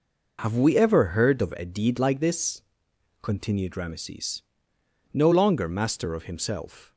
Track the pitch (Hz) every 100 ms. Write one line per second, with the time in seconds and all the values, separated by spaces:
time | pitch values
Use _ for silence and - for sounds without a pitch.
0 | _ _ _ - 113 117 143 160 220 196
1 | 95 101 123 135 92 - 90 95 113 123
2 | 131 139 160 170 - - _ _ _ _
3 | _ _ - 101 - 101 92 92 87 78
4 | - 76 - - _ _ _ _ _ _
5 | _ 131 156 175 208 156 85 92 113 -
6 | 85 80 - 82 - 95 - - -